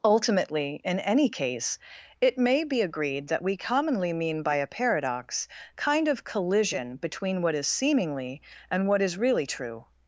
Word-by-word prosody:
Ultimately, 185 - +2
in 185 +1 -1
any 255 +8 +3
case, 125 - -2 0.4
it - - +4
may 255 +5 +4
be 275 -7 0
agreed 145 -6 -2
that 160 +2 -1
we 190 +2 -1
commonly 245 - 0
mean 160 -1 -2
by 150 -2 +1
a 140 -1 0
paradox 135 - -1 0.3
kind 300 +2 +2
of 285 -6 0
collision 195 - 0
between 185 +4 -4
what 165 -2 +1
is 145 -1 -1
seemingly 150 - 0 0.3
and 185 +2 +1
what 200 0 +3
is 190 -2 +1
really 245 - +2
true. 115 -4 -7
185 Hz, 160 wpm, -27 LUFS, 145-235 Hz, 0.4 s, it